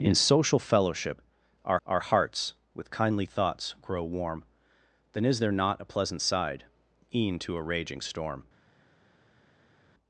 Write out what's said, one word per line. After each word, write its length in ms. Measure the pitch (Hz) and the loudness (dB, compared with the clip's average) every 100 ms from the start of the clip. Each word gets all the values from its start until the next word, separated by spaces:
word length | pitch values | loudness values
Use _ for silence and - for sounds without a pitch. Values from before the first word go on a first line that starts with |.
In 120 | - | 4
social 420 | 95 - 143 151 127 | 4 6 4 4 0
fellowship, 640 | - 107 92 80 80 - _ _ _ _ | 4 4 4 0 -6 -8 _ _ _ _
our 140 | - 90 | 0 0
our 140 | - 90 | 2 -2
hearts 560 | - 107 69 - - - _ - | 2 2 2 -4 -8 -10 _ -16
With 160 | - | -12
kindly 340 | - 110 104 95 | -2 0 0 -2
thoughts 480 | - 92 - - - | 0 -2 -2 -12 -12
grow 220 | - 90 | -8 -6
warm; 400 | 85 87 85 80 - _ _ _ _ _ _ | -4 -4 -6 -8 -12 _ _ _ _ _ _
Then 120 | 107 123 | 0 0
is 140 | 123 | 2
there 100 | 110 | 2
not 320 | 98 95 - | 2 0 -2
a 40 | - | -4
pleasant 360 | 104 95 87 | -2 -2 -2
side, 440 | - 95 80 69 - _ _ _ _ | -2 0 -2 -6 -14 _ _ _ _
E'en 280 | 123 107 85 | -2 0 -2
to 160 | - 85 | -4 -6
a 60 | |
raging 400 | 80 85 80 67 | -4 -4 -4 -8
storm? 420 | - - 78 67 - _ _ _ _ _ _ _ _ _ _ _ _ _ _ _ | -8 -6 -6 -8 -14 _ _ _ _ _ _ _ _ _ _ _ _ _ _ _